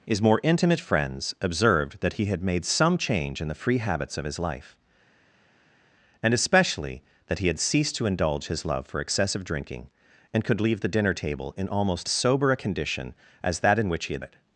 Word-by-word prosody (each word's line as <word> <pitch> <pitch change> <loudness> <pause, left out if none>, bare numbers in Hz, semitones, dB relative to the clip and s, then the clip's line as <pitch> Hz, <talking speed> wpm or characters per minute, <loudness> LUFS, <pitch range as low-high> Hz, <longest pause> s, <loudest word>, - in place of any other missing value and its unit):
His 110 -3 -1
more 110 0 +6
intimate 170 +2 +4
friends 70 -2 -1
observed 80 -5 +2
that - - -1
he 105 - -2
had 95 -3 -3
made 90 -3 -1
some 165 +3 +4
change 70 - -2
in 80 - -5
the 75 - -5
free 125 +10 0
habits 95 - -3
of - - -5
his 75 - -6
life, - - -6 1.5
and 110 +1 +4
especially 115 - +3 0.2
that - - -3
he 90 -3 +1
had 80 -2 -1
ceased 150 0 +2
to 115 - -1
indulge 80 -7 -1
his - - -5
love 65 0 -3
for - - -6
excessive 100 -1 -1
drinking 65 -6 -7 0.4
and 110 0 +1
could - - 0
leave 110 -2 +1
the - - -1
dinner 105 -4 +2
table 75 -4 -6
in 95 0 -4
almost 95 -3 -2
sober 135 +2 +3
a - - +3
condition 80 - -4 0.3
as 90 -1 -1
that 105 +4 +5
in 100 -5 0
which 80 - -3
he - - -6
had - - -7
it. - - -15
95 Hz, 200 wpm, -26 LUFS, 75-115 Hz, 1.5 s, more